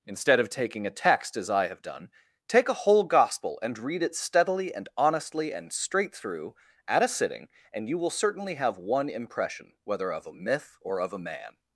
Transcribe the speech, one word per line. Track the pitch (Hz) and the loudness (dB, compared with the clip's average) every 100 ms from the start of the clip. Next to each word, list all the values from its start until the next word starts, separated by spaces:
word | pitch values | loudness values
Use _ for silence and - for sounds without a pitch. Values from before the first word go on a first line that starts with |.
Instead | - 98 - 127 | -12 -2 6 6
of | 110 | 4
taking | - 117 107 101 | -2 -4 -2 -6
a | |
text | - 180 143 - 113 | 2 4 4 0 -8
as | 98 | 0
I | 98 90 | 2 2
have | 92 | -4
done, | 85 69 85 _ _ _ - | -12 -12 -14 _ _ _ 2
take | 233 254 | 4 4
a | |
whole | 247 - 208 | 0 4 4
Gospel | 175 160 117 - 85 - | 6 6 6 2 -6 -4
and | 117 113 | -6 -6
read | 123 175 | -6 -2
it | 165 | -2
steadily | - - 175 180 190 190 | -4 2 4 4 0 -4
and | - - - | -8 -10 2
honestly | 147 156 - 156 156 | 2 2 -4 -6 -4
and | 85 82 | -6 -8
straight | - - 190 202 | -8 -2 0 -2
through | - 107 82 82 _ _ _ - | -6 -8 -6 -8 _ _ _ 0
at | 127 | 2
a | 240 | 2
sitting, | - 92 57 65 _ _ | 0 -2 -4 -14 _ _
and | - 110 | -8 -4
you | 170 | -2
will | 165 | -2
certainly | - 208 190 196 | 0 -2 -2 -10
have | 143 127 95 | -2 -2 -2
one | 90 131 147 | -2 0 0
impression, | 98 117 - 90 - - _ | -6 -8 -4 -4 -6 -18 _
whether | - 101 92 | -6 -2 -2
of | 80 | -4
a | 82 | -8
myth | 78 98 143 - _ | -8 -2 -2 -4 _
or | 90 95 | -6 -4
of | 92 | -4
a | 98 | -6
man. | 85 71 53 _ _ | -10 -10 -12 _ _